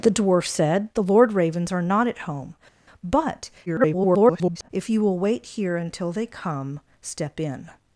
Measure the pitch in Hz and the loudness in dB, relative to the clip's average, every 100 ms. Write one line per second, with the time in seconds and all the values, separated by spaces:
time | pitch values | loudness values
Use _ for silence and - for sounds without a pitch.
0 | 226 196 196 180 - - 156 185 214 - | 2 2 2 2 0 0 0 0 -2 -4
1 | 190 202 247 202 165 170 185 180 175 202 | 2 4 4 4 0 -2 -4 -4 0 0
2 | 240 - - 143 - - - _ _ - | 0 -4 -10 -10 -12 -18 -20 _ _ -14
3 | 180 285 320 - - - 175 165 156 175 | -2 0 0 -6 -16 -14 -6 2 2 4
4 | 190 180 - 165 175 170 - 196 - 220 | 4 6 6 6 -2 -2 -6 -6 0 2
5 | 208 180 202 240 - - 185 175 170 - | 2 2 0 -2 -6 -4 -2 -2 -4 -6
6 | 175 175 226 - 180 143 135 147 _ _ | -6 -4 -8 -8 -8 -6 -8 -10 _ _
7 | - - 151 - 156 123 165 - _ | -14 -8 -8 -4 -6 -6 -14 -20 _